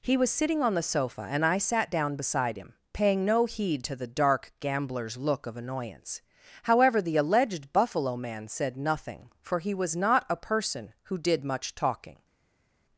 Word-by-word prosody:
He 260 +1 +3
was 255 -2 +3
sitting 310 -2 +1
on 235 -3 +3
the 170 - +1
sofa, 145 -6 -2
and 145 +3 +1
I 180 +4 +4
sat 225 +2 +1
down 150 -4 0
beside 130 -5 -1
him, 95 - -15 0.2
paying 200 -2 +2
no 225 +4 +4
heed 195 - -3
to 140 - -4
the 125 -1 -6
dark 135 +2 +1
gambler's 130 -5 -3
look 145 0 -1
of 120 0 -8
annoyance. 120 -2 -7 0.4
However, 230 -1 +6
the 165 -3 0
alleged 175 - +2
Buffalo 180 - +2
man 115 -3 -8
said 130 +3 -4
nothing, 155 -3 -4
for 180 -1 -2
he 205 +3 -3
was 180 -3 -2
not 235 +7 +4
a 170 - 0
person 220 +4 -2
who 190 - -5
did 165 -3 +1
much 130 -2 -4
talking. - - -3
155 Hz, 180 wpm, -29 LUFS, 130-205 Hz, 0.4 s, However